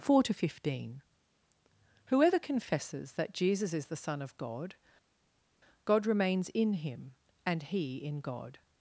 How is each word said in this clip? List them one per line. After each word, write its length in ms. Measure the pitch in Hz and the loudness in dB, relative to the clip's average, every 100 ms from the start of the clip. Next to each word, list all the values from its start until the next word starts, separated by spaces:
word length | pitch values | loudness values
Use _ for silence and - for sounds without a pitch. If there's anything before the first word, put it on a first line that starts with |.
Four 220 | - 277 | 6 6
to 120 | 254 | 6
fifteen 680 | 202 160 - 151 127 117 131 _ _ _ _ _ _ _ _ _ _ | 0 -2 -2 -6 -6 -8 -12 _ _ _ _ _ _ _ _ _ _
Whoever 340 | - 262 320 349 | 0 6 6 4
confesses 720 | - 262 - 147 - 139 143 | 0 -4 0 -2 -2 -10 -8
that 200 | - 156 | -6 -6
Jesus 400 | - 185 196 202 | 0 0 2 0
is 140 | 160 139 | -2 -4
the 100 | 156 | -8
Son 240 | - 147 | -6 -6
of 140 | 139 - | -8 -8
God, 380 | 120 117 180 - _ _ _ _ _ _ _ _ _ _ - | -8 -6 -8 -12 _ _ _ _ _ _ _ _ _ _ 2
God 200 | 214 214 | 2 4
remains 440 | 208 185 185 180 | 2 2 2 0
in 240 | 220 220 | 0 2
him, 420 | 196 151 123 131 - _ _ | 0 -4 -8 -14 -18 _ _
and 200 | 180 165 | -4 -4
he 320 | 143 196 139 131 | -2 -4 -4 -6
in 240 | 143 147 | -6 -6
God. 400 | 139 120 123 131 _ _ | -6 -8 -10 -16 _ _